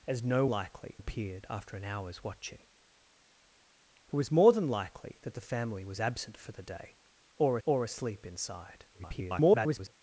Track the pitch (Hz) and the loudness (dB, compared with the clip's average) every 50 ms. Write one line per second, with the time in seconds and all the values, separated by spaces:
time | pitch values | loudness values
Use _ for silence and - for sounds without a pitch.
0 | - - 135 120 117 123 127 131 135 131 113 101 92 - - - - - - - | -2 -2 -4 -2 0 2 4 4 4 4 2 0 -2 -4 -10 -16 -16 -16 -16 -10
1 | - - - 120 107 95 90 92 - - 113 98 - - - 95 98 101 101 104 | -10 -6 -4 -4 -6 -6 -6 -10 -8 -6 -8 -8 -6 -8 -10 -8 -6 -6 -6 -6
2 | 98 90 87 - - 107 92 - - - 80 - - _ _ _ _ _ _ _ | -6 -8 -10 -8 -10 -10 -10 -8 -12 -14 -14 -16 -20 _ _ _ _ _ _ _
3 | _ _ _ _ _ _ _ _ _ _ _ _ _ _ _ _ _ _ _ _ | _ _ _ _ _ _ _ _ _ _ _ _ _ _ _ _ _ _ _ _
4 | _ - - 143 139 - 151 160 190 233 233 226 180 139 117 101 95 - - - | _ -4 -2 -2 0 4 6 10 10 10 8 8 0 0 0 -2 -2 -6 -10 -14
5 | - - - _ - - - 120 - - 131 117 117 117 107 95 92 98 98 101 | -16 -16 -16 _ -12 -10 -10 -10 -8 -6 -4 -4 -4 -4 -6 -8 -8 -10 -6 -4
6 | 110 117 123 - - - 107 - - - - - 92 - 92 - - - - _ | -2 -2 -2 -4 -10 -10 -14 -16 -16 -16 -16 -14 -12 -12 -12 -12 -12 -16 -20 _
7 | _ _ _ _ _ _ _ - 156 135 123 117 - 160 143 131 120 110 - - | _ _ _ _ _ _ _ 2 2 4 4 2 2 2 2 2 0 -2 -4 -6
8 | 131 117 104 - - 92 87 87 - - 95 87 85 - - - - _ _ - | -4 -6 -6 -6 -12 -14 -10 -10 -8 -8 -8 -12 -14 -16 -18 -20 -20 _ _ -16
9 | 92 80 - - 95 90 92 - 151 170 214 226 - 156 143 - 95 - _ _ | -12 -10 -8 -8 -6 -4 2 6 8 8 8 6 4 0 -2 -2 -6 -14 _ _